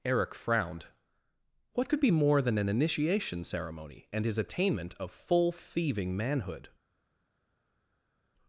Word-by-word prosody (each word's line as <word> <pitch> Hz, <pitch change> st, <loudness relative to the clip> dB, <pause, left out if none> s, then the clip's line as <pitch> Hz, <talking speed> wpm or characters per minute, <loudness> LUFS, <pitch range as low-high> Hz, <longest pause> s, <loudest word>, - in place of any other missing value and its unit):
Eric -, -, +1 dB
frowned. -, -, -1 dB, 0.9 s
What 250 Hz, +1 st, -1 dB
could 300 Hz, -, +1 dB
be 270 Hz, -7 st, +5 dB
more 145 Hz, -4 st, +5 dB
than 125 Hz, -5 st, +1 dB
an 100 Hz, -1 st, +1 dB
initiation 150 Hz, -, +1 dB
ceremony 80 Hz, -3 st, -6 dB
and 110 Hz, +1 st, -1 dB
his 110 Hz, -1 st, -1 dB
attainment 105 Hz, -, -1 dB
of 90 Hz, 0 st, -8 dB
full 175 Hz, -, +2 dB
thieving 135 Hz, -, -3 dB
manhood? 125 Hz, +5 st, -3 dB
125 Hz, 120 wpm, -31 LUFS, -, 0.9 s, be